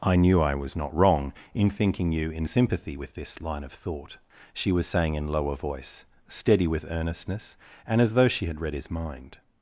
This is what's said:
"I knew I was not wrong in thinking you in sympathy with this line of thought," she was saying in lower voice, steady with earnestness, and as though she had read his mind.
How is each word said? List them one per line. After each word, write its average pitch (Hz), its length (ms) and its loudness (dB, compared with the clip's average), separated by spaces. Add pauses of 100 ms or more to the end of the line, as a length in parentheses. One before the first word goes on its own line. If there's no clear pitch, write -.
"I 92 120 4
knew 90 260 6
I 71 140 2
was 69 200 -6
not 73 200 -6
wrong 78 360 4 (220)
in 104 160 2
thinking 98 420 0
you 80 200 -2
in 80 160 -4
sympathy 92 500 0
with 69 220 -12
this - 260 -8
line 76 220 -6
of 71 80 -14
thought," - 480 -10 (340)
she - 180 -2
was 87 140 2
saying 82 300 2
in 76 120 -2
lower 73 280 -2
voice, 69 500 -8 (220)
steady 98 400 2
with 80 240 -2
earnestness, 82 680 -4 (300)
and 113 120 2
as 113 140 4
though 127 140 6
she 104 180 0
had 78 160 -4
read 78 140 -4
his 71 160 -8
mind. 71 480 -8 (220)